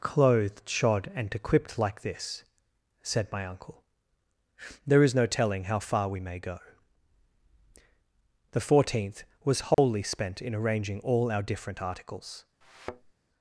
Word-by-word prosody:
"Clothed, 120 Hz, -8 st, +3 dB
shod, 105 Hz, -6 st, +1 dB
and 115 Hz, -5 st, -5 dB
equipped 150 Hz, +5 st, 0 dB
like 105 Hz, -2 st, -2 dB
this," -, -, -7 dB, 0.6 s
said 105 Hz, -3 st, -2 dB
my 100 Hz, -2 st, -5 dB
uncle, 90 Hz, 0 st, -15 dB, 1.0 s
"there 140 Hz, 0 st, +7 dB
is 140 Hz, -3 st, +5 dB
no 125 Hz, -3 st, +4 dB
telling 100 Hz, -7 st, 0 dB
how 110 Hz, +2 st, -1 dB
far 100 Hz, 0 st, -1 dB
we 95 Hz, -1 st, -6 dB
may 90 Hz, -1 st, -9 dB
go." 90 Hz, 0 st, -9 dB, 2.0 s
The -, -, 0 dB
fourteenth 115 Hz, -8 st, +2 dB, 0.2 s
was 135 Hz, -5 st, 0 dB
wholly 135 Hz, -9 st, +4 dB
spent 100 Hz, -1 st, -5 dB
in 125 Hz, -3 st, -6 dB
arranging 105 Hz, -2 st, -2 dB
all 120 Hz, 0 st, +1 dB
our 105 Hz, -1 st, -1 dB
different 100 Hz, -2 st, -7 dB
articles. 90 Hz, -1 st, -10 dB
105 Hz, 130 wpm, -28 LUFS, 100-120 Hz, 2.0 s, there